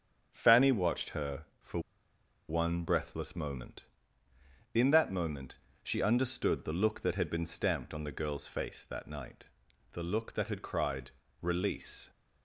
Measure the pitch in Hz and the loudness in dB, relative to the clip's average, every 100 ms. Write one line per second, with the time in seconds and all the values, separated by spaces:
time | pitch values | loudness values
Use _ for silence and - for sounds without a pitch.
0 | _ _ _ - 120 117 135 113 90 76 | _ _ _ 2 6 8 6 4 2 0
1 | - 85 71 69 - _ - 87 - _ | -4 -4 -4 -6 -10 _ -6 -6 -6 _
2 | _ _ _ _ - 82 85 87 85 82 | _ _ _ _ -2 0 2 0 2 0
3 | - 80 78 - 73 67 57 - - _ | 0 -6 -4 -4 -4 -4 -8 -14 -20 _
4 | _ _ _ _ - - _ 113 131 156 | _ _ _ _ -20 -20 _ 2 6 6
5 | - 92 82 71 67 - _ _ - 110 | 4 0 0 -2 -8 -14 _ _ -6 0
6 | 92 120 127 - 123 76 - 82 107 - | 2 2 2 0 2 2 0 2 0 2
7 | 90 92 82 85 82 - 98 80 - 76 | -2 0 0 0 -2 0 0 -2 -4 -6
8 | 73 67 76 73 - - 64 - - 64 | -6 -4 -4 -2 -4 -4 -4 -8 -10 -10
9 | - 73 60 - - _ _ _ _ - | -6 -8 -8 -14 -20 _ _ _ _ -6
10 | 85 107 113 - 101 98 - 85 73 67 | 0 -2 -2 -4 -2 -4 -2 0 0 -2
11 | 65 - _ _ 85 85 98 71 - - | -8 -20 _ _ -2 0 0 -2 -6 -6
12 | - _ _ _ | -10 _ _ _